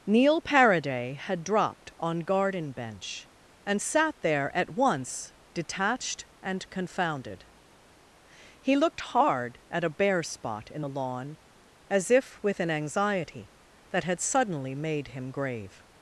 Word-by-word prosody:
Neil 275 +10 +6
Paraday 155 - +5
had 175 +4 -5
dropped 210 +4 0
on 165 +1 -2
garden 190 -3 0
bench 115 -6 -9 0.4
and 205 0 +1
sat 310 +5 +2
there 145 -4 +1
at 180 0 +1
once 235 - 0 0.2
detached 195 - -2 0.2
and 190 -1 -5
confounded; 155 - -4 1.1
he 270 +1 +3
looked 325 +4 +2
hard 125 - +2
at 170 +1 -2
a 170 - +2
bare 185 +2 +2
spot 110 -6 -7
in 150 - -8
the 145 -2 -5
lawn, 135 +2 -6 0.5
as 195 +2 +2
if 260 +1 +4
with 200 -1 0
an 175 -3 0
anxiety 155 - -1 0.4
that 180 -3 0
had 180 0 -1
suddenly 160 - +1
made 150 -3 -4
him 130 0 -9
grave. 125 -7 -6
165 Hz, 135 wpm, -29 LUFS, 135-200 Hz, 1.1 s, Neil